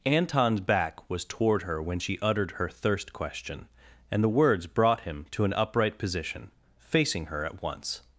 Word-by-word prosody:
Anton's 135 Hz, -, +3 dB
back 95 Hz, -, 0 dB
was 90 Hz, 0 st, -4 dB
toward 110 Hz, +1 st, +1 dB
her 80 Hz, -4 st, -4 dB
when 90 Hz, +3 st, -4 dB
she 95 Hz, +2 st, -3 dB
uttered 105 Hz, -4 st, +1 dB
her -, -, -3 dB
thirst -, -, -2 dB
question -, -, -8 dB, 0.4 s
and 105 Hz, +1 st, +2 dB
the 110 Hz, -, +5 dB
words 110 Hz, -, +4 dB
brought 115 Hz, +6 st, +3 dB
him 75 Hz, -6 st, -9 dB
to 105 Hz, -, 0 dB
an 100 Hz, 0 st, +2 dB
upright 110 Hz, 0 st, +1 dB
position, 90 Hz, -6 st, -5 dB, 0.3 s
facing 85 Hz, -, +1 dB
her 75 Hz, -2 st, -4 dB
at -, -, -9 dB
once. -, -, -5 dB
105 Hz, 175 wpm, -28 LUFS, 85-115 Hz, 0.4 s, the